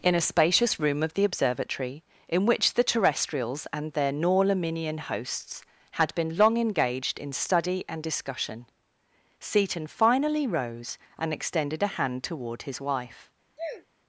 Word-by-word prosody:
In 180 -1 +5
a 170 - +3
spacious 180 +9 +4
room 150 0 +1
of 160 0 -1
the 200 - +1
observatory, 135 - -1 0.2
in 185 +5 +1
which 240 - +4
the 245 - +4
Terrestrials 145 - +1
and 150 0 -5
their 140 -1 +1
Norlaminian 165 -1 +1
hosts 155 - -5 0.3
had - - +1
been 165 0 -2
long 220 +2 +6
engaged 150 - 0
in 145 - -8
study 180 +6 0
and 160 -1 -6
discussion, 135 -6 -4 0.7
Seaton 190 -6 0
finally 270 - +3
rose 120 - -4 0.2
and 160 0 -2
extended 155 +1 -2
a 205 - -1
hand 125 -1 -2
toward 120 -8 -6
his 135 -1 -7
wife. 130 -3 -5
160 Hz, 140 wpm, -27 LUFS, 140-190 Hz, 0.7 s, long